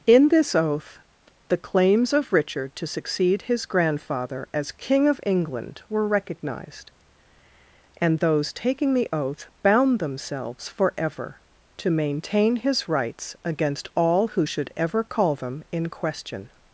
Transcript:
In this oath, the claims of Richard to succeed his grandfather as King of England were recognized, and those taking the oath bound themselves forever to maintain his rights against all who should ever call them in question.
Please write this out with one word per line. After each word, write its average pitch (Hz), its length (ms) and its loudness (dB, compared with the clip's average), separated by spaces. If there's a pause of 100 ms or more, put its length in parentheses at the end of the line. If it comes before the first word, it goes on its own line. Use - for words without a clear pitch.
In 262 220 8
this 320 260 2
oath, 156 420 -2 (520)
the 180 80 2
claims 196 540 2
of 294 220 0
Richard 147 420 -2
to 160 120 -8
succeed 185 560 -2
his 240 240 -2
grandfather 147 840 -2
as 147 200 -4
King 277 360 2
of 294 180 0
England 165 640 -2
were 214 180 -2
recognized, 160 800 -6 (1080)
and 160 200 2
those 156 320 2
taking 269 440 -2
the 247 180 0
oath 147 340 -4 (140)
bound 240 380 4
themselves 131 680 -6
forever - 720 -4 (380)
to 190 140 -2
maintain 160 680 0
his 262 300 -2
rights 135 480 -4 (100)
against 151 500 -2
all 175 340 2
who 160 180 0
should - 300 -6
ever 165 280 -2
call 170 320 0
them 131 340 -10
in 165 200 -4
question. 117 600 -8 (240)